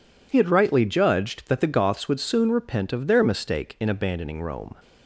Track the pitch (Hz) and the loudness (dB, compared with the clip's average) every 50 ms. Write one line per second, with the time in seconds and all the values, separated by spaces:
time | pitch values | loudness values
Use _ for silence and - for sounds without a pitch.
0 | _ _ _ _ _ _ - 262 208 175 175 185 214 - - 127 113 101 - 170 | _ _ _ _ _ _ 2 2 4 4 4 4 4 4 4 2 2 2 2 2
1 | 196 175 101 90 101 113 - - - - 135 - - 156 - 123 98 98 107 - | 2 4 2 0 -2 -4 -10 -14 -4 -4 0 0 0 0 0 2 2 2 0 -2
2 | - - 143 135 - - - 233 226 220 233 240 233 - - 107 98 - - 120 | -4 -4 -4 -4 -4 -2 0 0 2 2 0 -2 -4 -2 -4 -4 -2 -2 -4 -6
3 | 135 156 220 240 226 117 98 - - - 87 76 67 - - _ 110 107 101 104 | -2 0 2 4 4 2 0 -2 -4 -4 -4 -4 -4 -8 -8 _ -2 -2 -2 -2
4 | 104 95 90 82 85 73 78 78 82 82 69 58 50 - - - _ _ _ _ | -2 -4 -2 -4 -6 -6 -6 -6 -6 -6 -8 -8 -12 -14 -16 -20 _ _ _ _
5 | _ | _